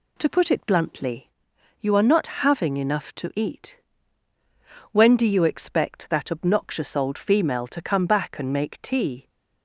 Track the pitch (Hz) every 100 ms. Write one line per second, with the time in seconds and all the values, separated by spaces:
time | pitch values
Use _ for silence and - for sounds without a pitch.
0 | _ _ 302 - 349 285 - 180 160 -
1 | 135 117 _ _ _ _ _ _ 208 202
2 | 220 320 - - 277 285 156 139 139 147
3 | - - - - 220 - - - _ _
4 | _ _ _ _ _ _ _ - - 202
5 | 233 240 233 196 165 - - 165 151 -
6 | - 151 - 165 175 185 - - 143 147
7 | 135 139 - 208 160 123 120 - - 190
8 | 180 208 165 - 135 143 147 - - 262
9 | 170 127 _ _ _ _